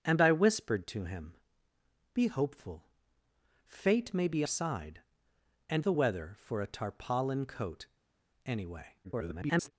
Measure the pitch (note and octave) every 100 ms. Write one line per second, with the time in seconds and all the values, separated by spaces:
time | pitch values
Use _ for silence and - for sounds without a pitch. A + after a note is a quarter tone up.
0 | - D#3+ E3 D#3+ G#3 - - G#2+ - G#2+
1 | F2 F#2 D#2 - _ _ _ _ _ _
2 | _ - A#3+ C3 C#3+ - G2+ D#2 _ _
3 | _ _ _ _ _ _ _ - G3 A3+
4 | A#3 F3+ F3 D#3 D3 - E3 G#2+ D#2 D#2
5 | _ _ _ _ _ _ - D#3+ F3 D#3
6 | B2+ F2+ D#2+ G2+ - A2 G2+ - G#2 -
7 | - B2+ C3 C3+ C3 - G2 - - _
8 | _ _ _ _ - A2+ F2 E2+ - _
9 | F#2 - E2 E2 D3 E3+ -